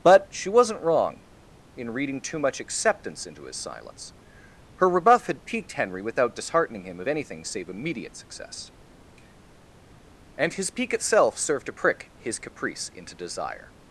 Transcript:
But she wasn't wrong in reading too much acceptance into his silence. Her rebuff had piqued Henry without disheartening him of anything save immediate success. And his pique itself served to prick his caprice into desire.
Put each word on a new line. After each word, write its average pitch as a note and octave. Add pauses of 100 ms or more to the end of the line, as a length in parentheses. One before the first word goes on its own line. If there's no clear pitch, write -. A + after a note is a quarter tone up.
But G3
she -
wasn't A3
wrong B2+ (480)
in A#2
reading C3+
too -
much C#3
acceptance -
into D2
his B1+
silence. - (640)
Her F#3
rebuff F#3
had D3
piqued -
Henry F#2+
without A2+
disheartening A2+
him F2+
of F#2
anything B2+
save F2+
immediate A2+
success. - (1700)
And E3
his F#3+
pique -
itself F#3+
served -
to A2+
prick -
his -
caprice -
into -
desire. D#2+ (180)